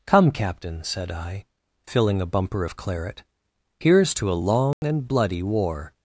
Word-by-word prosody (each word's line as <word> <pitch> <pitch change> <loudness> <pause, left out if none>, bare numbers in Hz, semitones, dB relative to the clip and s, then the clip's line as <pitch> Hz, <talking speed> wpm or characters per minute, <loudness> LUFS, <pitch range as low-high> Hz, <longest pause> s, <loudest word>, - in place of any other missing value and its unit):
"Come, 195 -6 +7
captain," 90 -7 -6
said 90 +1 -5
I, 85 +4 -9 0.4
filling 105 -5 +1
a - - -2
bumper 95 +1 -2
of 85 - -7
claret, 85 -4 -7 0.6
"here's 185 +3 +6
to 100 -5 -1
a 85 -1 -1
long 130 - +1
and 150 -4 -2
bloody 105 -10 0
war." 90 -7 -3
100 Hz, 160 wpm, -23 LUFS, 85-125 Hz, 0.6 s, Come